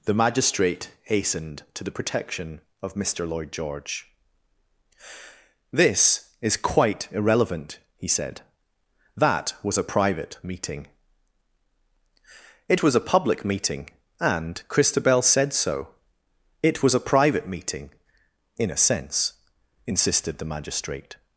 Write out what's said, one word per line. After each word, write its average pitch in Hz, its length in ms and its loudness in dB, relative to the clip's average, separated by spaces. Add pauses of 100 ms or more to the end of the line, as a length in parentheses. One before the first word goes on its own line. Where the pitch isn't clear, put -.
The 107 100 2
magistrate 113 720 2 (140)
hastened 80 580 -4 (140)
to - 80 -10
the 95 80 -6
protection - 720 -8 (200)
of 95 140 -10
Mister 95 320 -4
Lloyd 82 240 -6
George. 73 560 -8 (1700)
"This - 560 4 (100)
is 110 160 0
quite - 560 2
irrelevant," 104 680 2 (180)
he 92 100 -8
said. - 320 -2 (760)
"That 110 440 2
was 101 160 -2
a 98 120 -2
private 98 560 0
meeting." 80 420 -8 (1800)
It 185 160 4
was 147 100 6
a 113 140 2
public 165 360 2
meeting, 98 460 -4 (300)
and 87 480 -2
Christabel 131 560 2
said 139 280 2
so. 69 440 -4 (680)
"It 160 220 2
was 131 100 6
a 123 140 0
private 139 400 4
meeting 71 420 -8 (680)
in 107 140 -2
a 71 80 -4
sense," - 560 0 (540)
insisted 90 500 0
the 78 140 -8
magistrate. - 680 -10 (180)